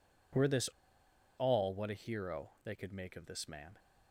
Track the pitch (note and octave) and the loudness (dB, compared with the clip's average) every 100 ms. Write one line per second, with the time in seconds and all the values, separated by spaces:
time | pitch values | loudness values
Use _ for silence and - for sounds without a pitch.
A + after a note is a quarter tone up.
0 | _ _ _ C3+ C#3 C3+ - _ _ _ | _ _ _ 4 6 4 0 _ _ _
1 | _ _ _ - C3 A#2+ F#2+ F#2+ G#2 G#2 | _ _ _ 0 4 4 4 0 -2 -4
2 | - A2 F#2 D#2 D2 - - G#2 F#2+ G2 | -2 -2 -2 -4 -6 -12 -10 -8 -8 -8
3 | F#2 F#2 F2 F2+ - D2+ D2+ G#2 _ _ | -8 -10 -10 -8 -8 -10 -14 -18 _ _
4 | _ | _